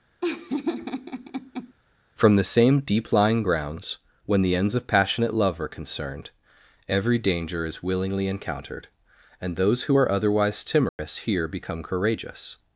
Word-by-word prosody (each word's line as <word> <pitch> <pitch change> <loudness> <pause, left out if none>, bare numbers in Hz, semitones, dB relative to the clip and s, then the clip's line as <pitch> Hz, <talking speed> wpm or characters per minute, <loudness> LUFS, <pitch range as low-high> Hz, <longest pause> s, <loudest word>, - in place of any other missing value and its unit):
From 110 -2 +7
the 100 - +4
same 120 +8 +6
deep 115 -5 -1
lying 110 +2 +3
grounds, 80 -5 -3 0.3
when 100 -2 +2
the 90 -1 +2
ends 100 +6 +1
of 125 - -2
passionate 110 +3 +2
love 95 -6 +1
are 75 - -4
concerned, 70 0 -6 0.6
every 110 +5 +2
danger 85 -5 -2
is 80 - -8
willingly 95 +1 -2
encountered, 95 +1 -7 0.6
and 90 -2 -5
those 100 +7 +2
who 140 -2 +3
are 135 -6 +4
otherwise 105 +1 +2
timorous - - +1
here 85 -3 -1
become 80 +1 -8
courageous. 100 +6 -3
100 Hz, 130 wpm, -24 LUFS, 90-110 Hz, 0.6 s, From